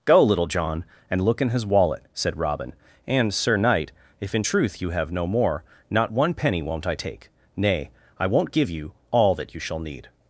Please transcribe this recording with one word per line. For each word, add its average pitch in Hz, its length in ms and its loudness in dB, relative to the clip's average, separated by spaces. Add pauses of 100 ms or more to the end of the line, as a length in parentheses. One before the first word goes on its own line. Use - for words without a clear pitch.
"Go, 160 180 8
Little 90 240 2
John, 80 360 -2 (260)
and 92 120 0
look 113 200 0
in 127 80 0
his 117 160 -2
wallet," 98 380 2 (100)
said 80 240 -4
Robin, 73 360 -4 (320)
"and, 120 280 0
Sir - 220 0
Knight, 98 360 2 (280)
if 98 140 -6
in 110 100 0
truth 143 400 0
you 90 100 -2
have 82 200 -2
no 87 160 -2
more, 95 360 0 (260)
not 110 240 0
one 147 220 0
penny 98 280 0
won't 78 240 -6
I 82 100 -2
take; - 360 -10 (260)
nay, 95 360 -2 (280)
I 92 60 0
won't 139 260 0
give 139 180 0
you 78 220 -8 (200)
all 104 240 4
that 73 180 -10
you 80 60 -10
shall 80 200 -6
need." 76 300 -10 (200)